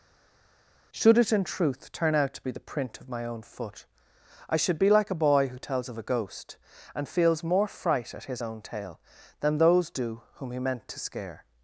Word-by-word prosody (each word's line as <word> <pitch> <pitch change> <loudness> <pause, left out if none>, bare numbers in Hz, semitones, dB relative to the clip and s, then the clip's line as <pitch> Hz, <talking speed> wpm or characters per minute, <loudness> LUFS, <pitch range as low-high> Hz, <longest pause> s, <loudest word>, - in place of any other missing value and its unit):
Should 225 +1 +7
it 235 -2 +5
in 200 -4 +3
truth 145 -8 -2
turn 160 -2 +1
out 140 -3 +2
to - - -11
be 130 - -4
the - - -13
print 135 -6 -5
of - - -19
my 120 -2 -5
own 115 -1 -6
foot, - - -10 0.6
I 160 - +3
should 170 +1 +2
be 195 +4 +5
like 210 -1 +6
a 165 -4 -2
boy 140 -2 +5
who 125 0 -11
tells 130 -1 -4
of 120 -2 -9
a - - -5
ghost, 115 -4 -4 0.4
and 145 -1 -4
feels 165 -2 +3
more 185 +5 +2
fright 125 -10 -2
at - - -11
his 130 -2 -6
own 110 -2 -6
tale, 100 -6 -8 0.4
than 150 0 +1
those 170 +1 +5
do 115 -5 -5
whom 130 - -8
he 125 - -6
meant 130 -2 -3
to - - -8
scare. - - -7
140 Hz, 210 wpm, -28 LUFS, 125-170 Hz, 0.6 s, Should